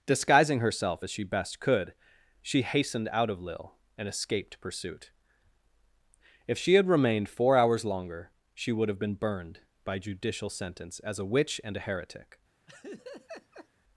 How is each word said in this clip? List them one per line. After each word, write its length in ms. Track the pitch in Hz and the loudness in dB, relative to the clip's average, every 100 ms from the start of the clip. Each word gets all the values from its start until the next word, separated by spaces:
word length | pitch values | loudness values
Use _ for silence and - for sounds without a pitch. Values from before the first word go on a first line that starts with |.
Disguising 540 | - 135 - 143 156 131 | 0 0 6 6 6 2
herself 460 | 113 - 98 85 | 0 0 -2 -2
as 80 | 95 | -6
she 140 | - | -8
best 340 | 95 101 - - | -4 -4 -4 -4
could, 340 | - 117 87 _ _ _ _ _ | 2 2 0 _ _ _ _ _
she 220 | - 143 | -2 -2
hastened 460 | 120 143 143 120 107 | 2 0 0 -4 -2
out 200 | 113 113 | 0 0
of 100 | 92 | -2
Lille 340 | 90 - - _ _ - | -8 -10 -14 _ _ -10
and 100 | 104 | -8
escaped 540 | - - 107 - - | -8 -2 -4 -4 -12
pursuit. 500 | 95 - 90 76 - _ _ _ _ _ _ _ _ _ _ _ _ _ - | -12 -8 -10 -12 -18 _ _ _ _ _ _ _ _ _ _ _ _ _ -6
If 100 | 120 | -2
she 180 | - | 6
had 120 | 190 185 | 6 6
remained 420 | 165 127 107 101 | 4 6 2 -2
four 280 | - 123 135 | 2 6 6
hours 280 | 117 113 | 6 2
longer, 460 | 107 95 90 85 92 _ _ | 0 -4 -6 -10 -14 _ _
she 180 | - - | -8 -4
would 160 | 110 107 | 0 0
have 100 | 98 | 0
been 160 | 104 | -4
burned 460 | 101 110 98 82 - _ _ | -2 -2 -4 -8 -16 _ _
by 140 | - 95 | -8 -6
judicial 500 | 104 95 117 - 104 | -6 -6 -6 -4 -8
sentence 520 | - 92 90 85 - | -6 -8 -8 -14 -10
as 180 | 104 104 | -8 -6
a 60 | |
witch 360 | 98 127 151 - | 0 2 0 -4
and 120 | 110 101 | -8 -8
a 40 | |
heretic. 580 | - 92 82 - - - _ _ _ - 370 370 - 571 _ 640 _ - - _ _ | -4 -6 -6 -16 -20 -20 _ _ _ -20 -18 -16 -16 -18 _ -18 _ -20 -20 _ _